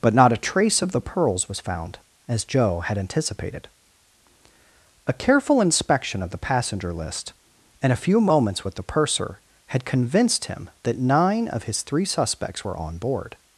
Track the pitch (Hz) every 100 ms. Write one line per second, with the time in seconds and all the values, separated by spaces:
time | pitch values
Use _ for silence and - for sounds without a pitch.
0 | 117 117 123 113 - 190 214 - 185 180
1 | - - 147 90 - 101 - 87 82 -
2 | _ _ - 113 - 135 110 85 85 101
3 | 98 - - - - - - _ _ _
4 | _ _ _ _ _ _ _ _ _ _
5 | - - - 277 - 277 180 - - 139
6 | - 101 90 90 - 131 - 101 90 82
7 | 80 - - - _ _ _ _ 135 123
8 | - 214 202 156 110 95 95 - - 156
9 | 151 - - - _ _ _ 131 - 131
10 | 120 180 240 - - - 98 _ - -
11 | 127 143 180 214 226 113 - 107 - 143
12 | 190 - 123 - 95 - 101 87 80 85
13 | 117 120 - - _